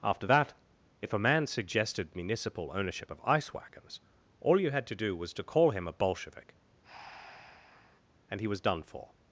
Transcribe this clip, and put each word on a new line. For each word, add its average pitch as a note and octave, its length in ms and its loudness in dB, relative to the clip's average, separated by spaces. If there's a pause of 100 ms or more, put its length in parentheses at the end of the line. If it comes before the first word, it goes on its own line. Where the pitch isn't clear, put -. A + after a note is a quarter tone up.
After G2+ 240 0
that, C#3 280 4 (480)
if - 120 -6
a G#2+ 60 0
man C#3 280 4
suggested G#2+ 680 -2
municipal F2+ 580 -4
ownership F#2+ 380 -4
of - 120 -12
ice D3 300 0
wagons, - 460 -16 (400)
all F3+ 200 4
you E3+ 120 2
had C3+ 160 -2
to A2+ 80 -6
do G2+ 200 0
was E2+ 180 -6
to G2+ 100 -8
call D#3+ 280 6
him F2+ 180 -4
a D#2 40 -8
"Bolshevik" - 640 -2 (1800)
and G2 80 -6
he A2 80 -2
was G2+ 140 -2
done E2 240 0
for. - 280 -14 (180)